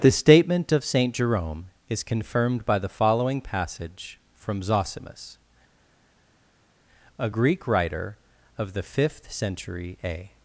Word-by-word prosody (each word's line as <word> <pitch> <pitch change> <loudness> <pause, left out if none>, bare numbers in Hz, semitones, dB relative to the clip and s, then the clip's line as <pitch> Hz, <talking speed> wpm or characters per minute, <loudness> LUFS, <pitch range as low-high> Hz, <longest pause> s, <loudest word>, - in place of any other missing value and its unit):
The 135 - +10
statement 170 +5 +7
of 150 -3 +4
Saint 125 -2 +1
Jerome 95 -10 -2 0.2
is 115 -2 -2
confirmed 120 +1 -2
by 105 - +2
the 95 0 -6
following 120 +6 +1
passage 90 -4 -8 0.2
from 100 - -6
Zosimus, 100 -2 -4 1.8
a 115 - -2
Greek 130 - +1
writer 105 0 -1 0.4
of 105 -4 -6
the 100 - -4
fifth 135 - -3
century 90 -3 -7
A. 90 +2 -8
110 Hz, 120 wpm, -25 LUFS, 95-125 Hz, 1.8 s, The